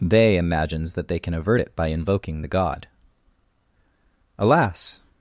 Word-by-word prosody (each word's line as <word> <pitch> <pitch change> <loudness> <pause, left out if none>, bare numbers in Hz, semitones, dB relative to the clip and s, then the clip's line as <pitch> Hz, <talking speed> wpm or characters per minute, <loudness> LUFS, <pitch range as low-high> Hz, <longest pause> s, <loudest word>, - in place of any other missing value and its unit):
They 110 +3 +6
imagines 80 -1 -2
that 90 - -6
they 85 -2 -2
can 85 0 -5
avert 80 -1 +2
it - - -4
by 80 - -1
invoking 80 0 -3
the 75 - -8
god. 95 +2 -2 1.5
Alas! - - +2
85 Hz, 140 wpm, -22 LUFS, 80-95 Hz, 1.5 s, They